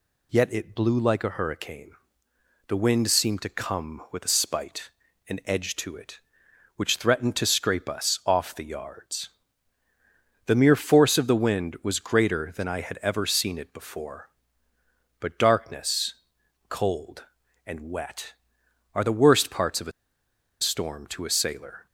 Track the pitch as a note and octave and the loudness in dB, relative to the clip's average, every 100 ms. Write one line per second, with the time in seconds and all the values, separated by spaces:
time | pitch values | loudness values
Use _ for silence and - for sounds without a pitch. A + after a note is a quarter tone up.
0 | _ _ _ A#2 B2 A2 - - A2 A#2+ | _ _ _ 2 2 -2 -6 0 0 2
1 | A#2 G#2+ G#2 - E2+ D2+ - D2 - - | 2 0 -2 -4 -6 -6 -12 -14 -18 -20
2 | _ _ _ _ _ _ - G2 A#2 A#2 | _ _ _ _ _ _ -6 0 2 4
3 | A2 - A2+ G#2 G#2+ - - F#2+ D#2 D#2 | 2 2 0 -4 -6 -8 -6 -6 -6 -14
4 | - F2+ - - - D2+ C#2 - - _ | -12 -8 -2 -2 -2 -4 -6 -14 -16 _
5 | _ _ - F#2+ - F#2+ F2+ - F#2+ D2+ | _ _ -10 -10 -4 -4 -4 -8 -10 -14
6 | - - _ _ _ _ _ - G#2+ - | -18 -20 _ _ _ _ _ -6 -2 2
7 | A2+ B2 A#2+ - G#2+ - G#2+ F#2 - C#2 | 4 4 2 0 0 0 0 -2 -4 -6
8 | - - - F#2 - - D#2 D2 C#2 - | -4 -2 2 2 2 -12 -10 -10 -10 -16
9 | _ - - _ _ _ _ _ _ _ | _ -12 -12 _ _ _ _ _ _ _
10 | _ _ _ _ - A#2 C#3 C#3+ - D3+ | _ _ _ _ 0 6 8 6 8 8
11 | C#3+ - B2 A#2 A2+ G2 E2+ - G2+ F#2 | 8 4 2 2 4 0 -2 -4 -4 -4
12 | - A2+ G#2+ E2+ D#2 F2 F#2 F2+ - - | 2 2 4 0 -4 -6 -6 -6 -8 -4
13 | G2 G#2 G2 - G2 E2+ D2 - - D#2 | -4 -2 -2 -2 -2 -6 -12 -16 -14 -10
14 | D2+ C#2+ - _ _ _ _ _ _ _ | -10 -12 -20 _ _ _ _ _ _ _
15 | _ _ F2 _ A2+ A2+ - C#2 - - | _ _ -8 _ 4 4 0 -10 -6 -4
16 | - - _ _ _ _ _ - G2+ D#2+ | -4 -8 _ _ _ _ _ -2 0 0
17 | - - - _ _ _ - D#2+ D#2 F2 | -8 -18 -20 _ _ _ -14 -12 -8 -8
18 | D2 - - _ _ _ _ _ _ - | -8 -12 -16 _ _ _ _ _ _ -2
19 | G#2+ A2 D3 B2+ - - F2 - E2 - | 0 6 8 8 2 -2 -2 -2 -8 -12
20 | _ _ _ _ _ _ - - D#2+ D2 | _ _ _ _ _ _ -4 -4 -6 -8
21 | D2 - E2 - D#2+ C#2 C#2+ - _ | -12 -10 -2 -2 -2 -6 -14 -20 _